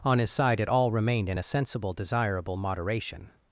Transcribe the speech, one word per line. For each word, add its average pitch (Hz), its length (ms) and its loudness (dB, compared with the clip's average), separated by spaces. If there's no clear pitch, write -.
On 127 140 4
his 117 140 2
side 123 280 2
it 110 100 0
all 123 220 4
remained 110 380 2
in 95 100 0
a 104 60 -2
sensible, 104 500 -2
desirable 95 640 -2
moderation. 98 760 -4